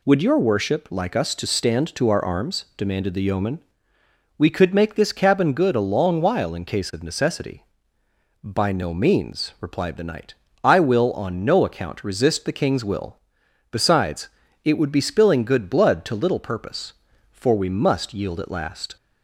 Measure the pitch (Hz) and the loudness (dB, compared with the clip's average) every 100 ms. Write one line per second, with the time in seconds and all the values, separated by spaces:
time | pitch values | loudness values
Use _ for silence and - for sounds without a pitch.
0 | - 139 202 302 127 104 - 151 - 92 | 4 4 4 2 2 0 0 -4 -4 -8
1 | 90 113 170 - 113 - 123 117 165 - | -4 -4 -4 -6 -4 -2 0 0 -2 0
2 | 117 101 92 87 139 - - - 98 95 | 2 2 0 -4 -4 -8 -10 -6 -4 -2
3 | 98 92 98 95 104 156 _ _ _ _ | -4 -2 -2 -2 -4 -6 _ _ _ _
4 | _ _ _ _ 151 - 185 196 214 - | _ _ _ _ 0 4 4 6 2 2
5 | 202 - 196 196 170 131 190 131 98 104 | -2 2 2 4 0 2 0 2 0 2
6 | 180 165 175 233 87 85 87 104 90 80 | 0 2 0 0 -4 -6 -4 -4 -4 -8
7 | 85 - 147 - - - _ _ _ _ | -10 -2 -2 -2 -12 -16 _ _ _ _
8 | _ _ _ _ 104 98 101 95 87 85 | _ _ _ _ -6 -2 0 -2 -4 0
9 | 139 160 62 - - _ - - 87 85 | 2 2 -2 -10 -12 _ -10 -6 -8 -8
10 | 85 80 - - _ _ 127 180 147 120 | -10 -12 -16 -20 _ _ 4 6 6 4
11 | 123 - 95 90 107 185 127 - 85 - | 2 -2 -6 -4 2 2 2 -4 -12 -8
12 | 104 95 139 - - - 139 135 104 92 | -8 0 0 0 -8 -4 -2 -2 -2 -6
13 | - _ _ _ _ _ _ 117 - 160 | -6 _ _ _ _ _ _ 0 4 4
14 | 87 73 - _ _ _ 151 156 147 147 | 2 -6 -14 _ _ _ -2 0 2 0
15 | - - 214 139 113 131 90 143 196 87 | 0 4 4 4 2 -2 0 2 2 2
16 | - 107 170 147 - 113 - - - _ | -4 -4 -2 -2 -4 -8 -8 -12 -14 _
17 | _ _ _ _ 131 107 92 95 180 101 | _ _ _ _ 2 2 0 0 0 0
18 | - 101 98 85 - 90 78 - - - | -4 -6 -6 -6 -8 -6 -8 -10 -14 -16
19 | _ _ | _ _